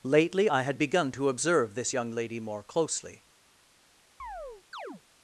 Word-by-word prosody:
Lately 165 +10 +4
I 130 - +3
had 140 0 -3
begun 150 -1 +1
to 135 +3 -2
observe 135 -5 +2
this 125 0 -2
young 120 -3 -3
lady 115 0 -5
more 105 -2 -8
closely. 165 - -3
130 Hz, 125 wpm, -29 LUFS, 115-155 Hz, -, Lately